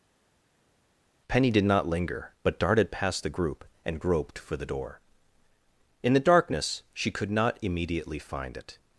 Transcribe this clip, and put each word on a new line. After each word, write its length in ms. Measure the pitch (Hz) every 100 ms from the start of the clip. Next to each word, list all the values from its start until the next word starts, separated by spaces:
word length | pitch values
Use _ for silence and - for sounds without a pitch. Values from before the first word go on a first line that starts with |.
| _ _ _ _ _ _ _ _ _ _ _ _ -
Penny 240 | 127 131
did 140 | 107
not 220 | 98 98 76
linger, 440 | 82 87 58 - _
but 160 | 90 -
darted 320 | 87 110 98
past 320 | - 95 -
the 60 | 78
group 360 | 73 82 65 - _
and 160 | - 80
groped 400 | 90 82 73 -
for 200 | - 73
the 80 |
door. 360 | 69 67 65 - _ _ _ _ _ _ _ _ _ _
In 120 | 120
the 60 | 135
darkness 640 | 135 175 - 76 - - _
she 200 | - 107
could 180 | - 101
not 280 | 107 117 -
immediately 560 | 101 87 85 82 - 76
find 400 | - 71 65 58
it. 220 | - - _